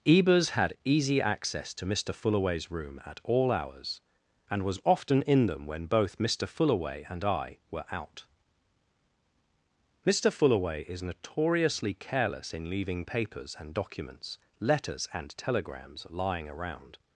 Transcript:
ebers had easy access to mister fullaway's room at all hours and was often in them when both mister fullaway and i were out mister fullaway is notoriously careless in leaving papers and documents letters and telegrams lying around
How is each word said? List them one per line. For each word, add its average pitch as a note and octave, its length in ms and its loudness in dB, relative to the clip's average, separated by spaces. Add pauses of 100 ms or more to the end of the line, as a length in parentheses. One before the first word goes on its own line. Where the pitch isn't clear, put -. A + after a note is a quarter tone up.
ebers F3+ 440 8
had G2 240 2 (100)
easy C#3 380 2
access - 540 -4
to - 100 -8
mister G2 260 -2
fullaway's F#2+ 600 0
room D2 340 -8
at D2 180 -14
all B2+ 280 2
hours C#2 500 -6 (480)
and G2+ 140 -2
was F#2 200 -2
often C#3+ 400 4
in C3+ 220 6
them D2 220 -4
when D#2 180 -6
both G2+ 340 2
mister G2+ 280 -2
fullaway D#2+ 600 -2
and F2+ 160 -8
i D2+ 340 -2 (120)
were D#2+ 220 -6
out E2+ 340 -10 (1800)
mister G3 280 4
fullaway F2+ 540 2
is F2+ 180 -8
notoriously D3+ 920 -2
careless A2 580 -4
in E2 180 -8
leaving F#2 360 -4
papers D2+ 540 -6
and D#2 160 -12
documents - 640 -8 (200)
letters A2+ 540 -2
and D2 240 -8
telegrams C#2+ 720 -6
lying E2+ 400 -4
around D2 480 -10 (180)